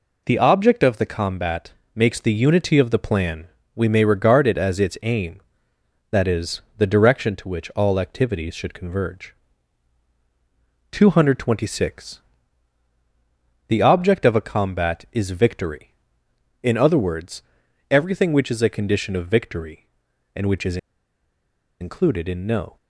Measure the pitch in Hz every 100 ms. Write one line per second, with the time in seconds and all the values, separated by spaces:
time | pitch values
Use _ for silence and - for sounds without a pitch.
0 | _ _ - 113 127 196 214 233 135 117
1 | 107 - 98 92 87 82 - _ _ -
2 | 117 - 120 107 131 175 - 151 117 117
3 | - 104 87 78 82 _ _ - 113 110
4 | 107 101 110 131 135 85 95 90 95 -
5 | 110 117 85 - _ _ _ _ _ _
6 | _ 104 92 85 85 - _ - 101 104
7 | 110 135 113 95 92 87 - - 101 95
8 | 90 - 127 90 80 - 90 - 90 95
9 | 90 90 - _ _ _ _ _ _ _
10 | _ _ _ _ _ _ _ _ _ -
11 | 208 170 147 127 - 113 107 - 85 -
12 | - - _ _ _ _ _ _ _ _
13 | _ _ _ _ _ _ _ 110 120 180
14 | 180 190 123 107 - 110 98 92 85 85
15 | - 120 95 90 117 - 87 76 _ _
16 | _ _ _ _ _ _ 123 113 147 165
17 | 92 80 87 - _ _ _ _ _ 139
18 | 175 190 185 143 131 113 113 - 101 101
19 | - 92 87 104 - 85 80 - _ _
20 | _ _ _ - 101 95 95 90 _ _
21 | _ _ _ _ _ _ _ _ 87 -
22 | 175 104 87 90 98 110 82 _